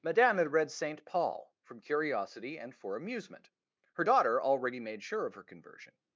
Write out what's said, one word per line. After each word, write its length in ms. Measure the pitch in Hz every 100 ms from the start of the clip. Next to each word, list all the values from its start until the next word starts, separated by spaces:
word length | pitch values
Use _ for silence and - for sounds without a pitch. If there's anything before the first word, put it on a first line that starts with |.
Madame 360 | 160 170 247 196
had 120 | 156
read 200 | 156 151
Saint 340 | - 156 151
Paul, 480 | - 175 139 - - _
from 180 | _ 120
curiosity 760 | - 147 156 117 98 113 - 156
and 180 | 123
for 200 | - 101
amusement; 560 | 104 180 247 - - _ _ _ _ _
her 100 | -
daughter 400 | 170 262 117 117
already 400 | 131 135 123 123
made 220 | 110 110
sure 240 | - 214
of 80 | 135
her 100 | 98
conversion. 520 | - 85 - - - _ _